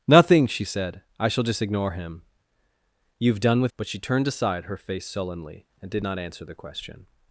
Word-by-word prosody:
"Nothing," 165 -1 +9
she 105 - -3
said. 95 -1 -5 0.2
"I 115 - +2
shall 125 +3 0
just 115 0 -2
ignore 100 -2 -1
him." 85 -1 -11 1.0
"You've 120 -3 +2
done 120 +3 +4
with?" 125 -3 0
But 110 - -7
she 105 - -6
turned 130 +7 0
aside 100 -10 -2
her 100 -1 -8
face 95 0 -8
sullenly, 85 -5 -9
and 95 - -14
did 105 -1 -3
not 95 -2 -4
answer 85 -2 -10
the - - -15
question. - - -13
100 Hz, 195 wpm, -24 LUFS, 95-120 Hz, 1.0 s, Nothing